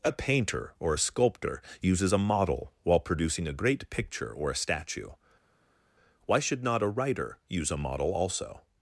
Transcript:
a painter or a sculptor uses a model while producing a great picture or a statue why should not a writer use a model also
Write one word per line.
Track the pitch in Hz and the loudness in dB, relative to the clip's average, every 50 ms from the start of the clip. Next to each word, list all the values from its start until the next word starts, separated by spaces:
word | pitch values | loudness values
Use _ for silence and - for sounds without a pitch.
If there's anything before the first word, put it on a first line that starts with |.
| - | 0
a | 151 | 0
painter | - - - - 135 139 107 - - 62 58 - - _ | 0 0 0 2 2 2 2 0 -2 -6 -6 -8 -10 _
or | - 82 76 | 0 0 0
a | |
sculptor | 71 - - - - 123 120 - - - 71 67 - - - - - | 2 0 -2 2 4 4 4 2 0 -6 -6 -6 -8 -12 -20 -12 0
uses | - 92 92 85 98 92 101 | 2 2 4 4 4 4 4
a | |
model | 98 101 101 107 101 98 80 64 58 - - _ _ _ | 4 4 4 4 4 4 2 0 -2 -4 -12 _ _ _
while | 85 87 82 | 4 4 4
producing | - - 87 78 82 80 - - 85 76 | 4 0 0 0 0 0 0 -2 -4 -6
a | 71 | -4
great | 69 104 123 139 - - _ | -2 0 0 0 -2 -6 _
picture | - - - - - - - 55 | -6 -6 -6 -6 -8 -8 -8 -8
or | 53 69 76 69 | -6 -4 -4 -2
a | 64 | -2
statue | - - - 82 76 - - - - 50 - - _ _ _ _ _ _ _ _ _ _ _ _ _ _ _ _ _ _ _ _ _ _ | -4 -2 -4 -4 -4 -4 -8 -10 -10 -10 -12 -16 _ _ _ _ _ _ _ _ _ _ _ _ _ _ _ _ _ _ _ _ _ _
why | - 104 139 | 2 2 2
should | 143 - 147 127 123 | 2 0 -4 -2 0
not | 123 117 110 | 0 2 2
a | 104 104 | 2 2
writer | 104 120 131 139 117 - 69 55 - _ _ _ | 0 0 -2 -2 -2 -2 -4 -8 -8 _ _ _
use | - 87 76 - | -4 -2 -2 -2
a | 78 71 | -2 -2
model | 71 65 67 69 71 80 | -2 -4 -2 0 0 0
also | - 85 90 92 - - - - - - _ _ _ _ | 2 0 0 0 -2 -6 -6 -8 -12 -18 _ _ _ _